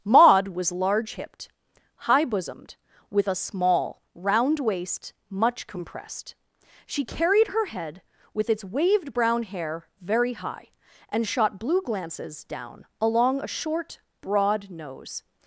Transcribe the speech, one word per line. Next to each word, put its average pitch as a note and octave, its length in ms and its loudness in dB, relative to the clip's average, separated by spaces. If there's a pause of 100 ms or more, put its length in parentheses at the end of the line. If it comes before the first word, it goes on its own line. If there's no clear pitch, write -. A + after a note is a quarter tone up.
Maud G#3+ 440 8
was F3+ 240 -4
large G3 440 0
hipped, - 340 -12 (480)
high C#4 280 2
bosomed, G3+ 520 -6 (340)
with G3+ 180 2
a F#3 80 -2
small, F3+ 680 0 (120)
round A#3 460 2
waist F#3+ 520 -4 (160)
much G#3+ 380 0
compressed. - 680 -12 (520)
She - 180 -2
carried G4+ 440 2
her G#4 180 0
head, E3+ 360 -8 (300)
with G#3+ 160 -2
its A3 160 2
waved D4+ 480 0
brown A#3 300 0
hair, E3+ 440 -6 (140)
very A#3 340 0
high, E3 340 -10 (420)
and A3+ 180 0
shot G#3+ 320 0
blue E4+ 220 0
glances E3+ 600 -8
down B2 420 -12 (140)
along A#3+ 400 2
a - 100 -6
short, - 500 -6 (240)
broad G3 480 0
nose. D3 540 -12 (220)